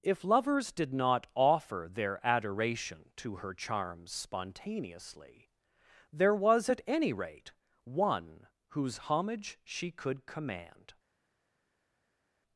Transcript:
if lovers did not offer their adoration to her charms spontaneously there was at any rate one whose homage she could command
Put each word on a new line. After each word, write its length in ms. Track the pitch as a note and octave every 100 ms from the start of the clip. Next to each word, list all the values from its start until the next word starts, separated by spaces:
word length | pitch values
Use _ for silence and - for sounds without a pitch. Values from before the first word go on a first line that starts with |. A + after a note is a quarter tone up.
if 200 | - F#3+
lovers 480 | F#3 A#3 C4+ C#4+ A#3
did 220 | - C#3+
not 340 | C3 B2+ B2 -
offer 520 | - C3+ D#3+ - G2 E2
their 360 | F#2+ G2+ G2
adoration 840 | A#2+ A#2+ G#2+ G2 A#2 A2+ - E2 - -
to 180 | A#2+ F#2+
her 160 | G2
charms 580 | F#2+ - G#2+ F2+ E2+ E2+
spontaneously 1400 | - - F#2+ F#2 - G3+ A3 G#2+ F2 - D2+ C#2+ - _ _ _ _ _ - _
there 220 | D3+ G3
was 360 | G#3 G3+ A#3 -
at 120 | - -
any 260 | D#4 C4
rate 380 | G2+ E2+ D2+ - _ _ _
one 640 | A#2+ C#3 G3+ G#2 E2 D#2+ - _ _
whose 300 | D3+ C3 -
homage 600 | - D3+ G3+ A3+ G#3 - -
she 260 | - F3
could 340 | - C3+ C3+ -
command 680 | D#3+ D3 F2+ E2+ - - _ _ _ _ _ _ _ _ _ _ _ _ _ _ _ _